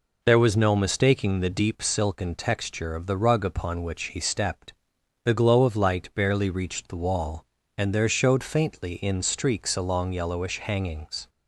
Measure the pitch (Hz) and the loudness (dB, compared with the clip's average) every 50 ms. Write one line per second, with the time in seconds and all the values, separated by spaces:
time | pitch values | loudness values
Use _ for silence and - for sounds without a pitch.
0 | _ _ _ _ _ 120 117 117 120 117 98 110 110 107 104 101 98 90 - - | _ _ _ _ _ 6 6 6 6 4 4 4 4 4 4 4 2 0 2 2
1 | 131 131 135 - - 101 95 92 90 90 92 101 104 107 110 - - - - - | 4 4 4 2 0 -2 0 0 -2 -2 0 0 0 0 0 -4 -6 -4 -2 0
2 | 104 101 95 - 92 87 85 - - - 110 - - - - - 82 82 80 82 | 0 -2 -2 -4 -6 -6 -6 -4 -2 -4 -4 -4 -6 -12 -10 -8 -6 -6 -6 -6
3 | 90 98 98 92 107 117 120 107 92 92 - - - 87 85 85 85 85 78 - | -4 -4 -2 0 2 2 2 2 0 -2 -4 -4 -4 -4 -4 -4 -4 -6 -6 -8
4 | - - - - - - - - 104 92 - _ _ - _ _ _ _ _ _ | -10 -10 -8 -6 -6 -4 -2 -2 -2 -2 -4 _ _ -20 _ _ _ _ _ _
5 | _ _ _ _ _ 120 113 107 117 117 117 123 131 127 101 107 101 92 92 90 | _ _ _ _ _ 0 2 4 6 6 6 6 4 4 2 2 2 2 0 -2
6 | - - _ 110 101 98 101 101 101 98 87 92 92 85 - - - - - 85 | -6 -8 _ -2 0 0 2 0 0 -2 -2 -4 -6 -6 -8 -10 -10 -10 -8 -4
7 | 85 92 95 87 80 78 78 80 _ _ _ _ _ _ _ - 101 101 95 107 | -2 -2 -2 -2 -4 -6 -8 -10 _ _ _ _ _ _ _ -4 -2 0 2 2
8 | 113 107 - - - 127 131 127 - - - 156 160 - - _ - 87 87 - | 2 2 2 2 4 4 4 2 0 -2 0 0 0 0 -4 _ -8 -8 -8 -4
9 | - 98 95 92 87 - - - - 139 113 92 - - - 98 92 90 92 90 | -2 -2 -2 0 -2 -4 -4 -2 0 0 0 0 -4 -4 -4 -2 -2 0 0 0
10 | 90 92 90 90 85 85 87 87 90 92 - - - - 104 95 95 87 78 78 | 0 -2 -2 -4 -4 -4 -2 -4 -4 -6 -6 -8 -6 -4 -4 -2 -2 -4 -6 -8
11 | 78 _ - - - _ _ _ _ | -10 _ -12 -12 -12 _ _ _ _